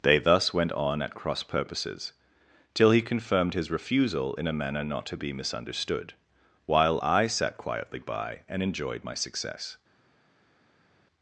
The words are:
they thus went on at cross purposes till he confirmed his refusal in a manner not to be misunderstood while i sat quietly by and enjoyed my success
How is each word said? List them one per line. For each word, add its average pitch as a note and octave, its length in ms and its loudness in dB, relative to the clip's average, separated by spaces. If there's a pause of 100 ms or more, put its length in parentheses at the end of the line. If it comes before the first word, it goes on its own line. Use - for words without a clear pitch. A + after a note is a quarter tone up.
they D2 140 8
thus F2 360 4
went E2+ 180 2
on D2 300 -2
at C#2 120 -6
cross - 300 -6
purposes - 680 -6 (600)
till A2 180 6
he A2+ 100 6
confirmed G2+ 520 0
his E2+ 160 -2
refusal E2 640 0
in E2 120 -2
a D#2+ 60 0
manner D2 300 -4
not D2 240 -4
to - 100 -8
be C#2+ 140 -6
misunderstood C2+ 840 -6 (500)
while D#2 360 4
i F2+ 260 2
sat - 300 -2
quietly - 420 -6
by A1+ 500 -8
and F#2+ 140 -4
enjoyed C#2 420 -4
my A1+ 120 -8
success - 640 -8 (1400)